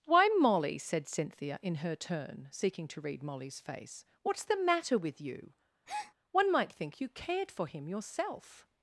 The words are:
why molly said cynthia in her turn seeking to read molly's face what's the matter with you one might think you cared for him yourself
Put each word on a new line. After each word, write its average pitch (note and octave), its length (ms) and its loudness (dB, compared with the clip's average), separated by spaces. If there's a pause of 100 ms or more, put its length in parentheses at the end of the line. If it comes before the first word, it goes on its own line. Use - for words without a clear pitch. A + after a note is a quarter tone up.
why F4 240 8 (100)
molly G3+ 400 6
said D#3 280 -2
cynthia C#3+ 520 -4
in F3 160 -2
her D#3+ 180 -2
turn D3 600 -6
seeking F#3 340 -2
to - 140 -12
read C#3+ 200 -6
molly's C3+ 380 -8
face A2+ 460 -12 (180)
what's - 220 -2
the G#4 120 0
matter E4+ 400 2
with E3 240 -4
you - 340 -10 (760)
one G4 200 4
might C4 200 2
think - 280 -8
you C4 80 -4
cared F#4 420 -4
for F3 160 -4
him C#3+ 220 -10
yourself - 800 -6 (160)